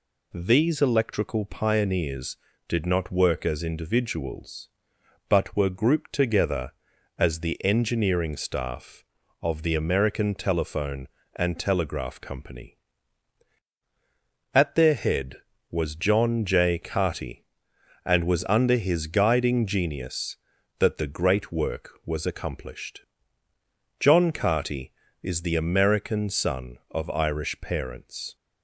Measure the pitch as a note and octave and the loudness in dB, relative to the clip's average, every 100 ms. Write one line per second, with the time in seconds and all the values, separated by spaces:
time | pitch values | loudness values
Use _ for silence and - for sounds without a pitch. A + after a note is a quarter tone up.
0 | _ _ _ F2+ F2+ C3 E3 D#3 C3 A2+ | _ _ _ -8 4 4 4 2 2 2
1 | A2+ - G#2+ A2 G2+ - A2 G#2+ G2+ F#2 | 0 -4 -2 -2 -4 -2 0 2 2 0
2 | D2+ C2+ B1+ - _ _ _ E2 E2+ F#2 | -2 -4 -8 -12 _ _ _ -2 2 0
3 | F2+ F2+ F2+ E2 E2+ D#2 E2 D#2+ E2 A#2 | 0 2 2 4 -2 -2 -4 -4 -2 -2
4 | A#2+ E2 C2+ G1+ - - - _ _ _ | -2 -6 -6 -8 -12 -18 -18 _ _ _
5 | _ _ _ G2+ - - G2 F#2 A2+ D3+ | _ _ _ 2 4 0 0 2 2 2
6 | _ - C3 G#2 D#2+ C#2 B1+ _ _ _ | _ -2 2 2 2 -2 -6 _ _ _
7 | _ - F2 D#2+ E2 - G2 A2 A#2 A#2 | _ 0 0 0 -4 -2 0 2 0 0
8 | G2+ F2 E2 D2 - C#2 B1+ B1+ - - | 2 0 -2 -4 -6 -4 -4 -8 -14 -20
9 | _ _ _ _ E2+ D#2 E2 D#2 D#2+ F#2+ | _ _ _ _ -4 -2 0 0 2 2
10 | G#2 - G#2 G2+ G2+ E2+ D#2 D#2+ C#2+ C#2 | 2 0 -2 0 0 0 -2 -4 -4 -6
11 | C2+ _ _ - F2 E2 - F#2 D#2+ D2+ | -10 _ _ -4 -4 -2 0 0 0 -4
12 | C2 - - C2+ - B1 A#1 _ _ _ | -6 -10 -12 -12 -10 -14 -14 _ _ _
13 | _ _ _ _ _ _ _ _ _ _ | _ _ _ _ _ _ _ _ _ _
14 | _ _ _ _ _ C3 D3 - D#3+ C#3 | _ _ _ _ _ 2 4 4 4 4
15 | G#2+ C#2+ C2+ - _ _ _ E2 D#2+ D#2 | 0 0 -4 -12 _ _ _ -2 -2 -2
16 | F#2+ G#2+ A#2 A#2 F#2+ F#2 F2+ E2+ - G2 | 2 2 2 0 2 2 4 0 -2 0
17 | F#2+ - B1+ A#1 _ _ _ _ _ _ | 0 -2 -10 -12 _ _ _ _ _ _
18 | - F2+ E2+ F2 - G#2+ B2+ B2 F#2 E2+ | 0 2 2 0 2 2 4 2 2 -2
19 | D#2+ G2 G#2+ B2 B2 B2 G#2 G2 E2+ C#2+ | 0 2 4 4 2 0 0 0 -2 -4
20 | B1+ - - - _ _ _ _ F#2+ - | -8 -8 -10 -12 _ _ _ _ 0 2
21 | D2+ C#2+ F2+ G2+ - D#2+ C#2+ A#1+ - - | -6 0 2 2 -2 -4 -2 -4 -14 -16
22 | - D#2+ F2+ - D#2+ C#2+ C#2 - - - | -6 -2 -2 -4 -8 -8 -12 -12 -14 -16
23 | _ _ _ _ _ _ _ _ _ _ | _ _ _ _ _ _ _ _ _ _
24 | C#3+ E3+ F3 - F#2 D#2 - C#2 C2 _ | 4 6 4 0 0 0 -2 -8 -8 _
25 | _ _ - E2 E2+ E2 E2 F#2+ G2 G#2 | _ _ -6 -4 0 0 2 2 4 2
26 | - G#2 G#2 - - C2 B1+ A#1+ _ E2 | 0 -4 -2 -2 -2 -4 -8 -16 _ -6
27 | D#2+ D#2 D#2 D2+ C#2+ - - E2+ C2 A#1+ | -4 -2 0 -2 -6 -8 -6 -4 -4 -10
28 | - - - - _ _ | -14 -14 -14 -16 _ _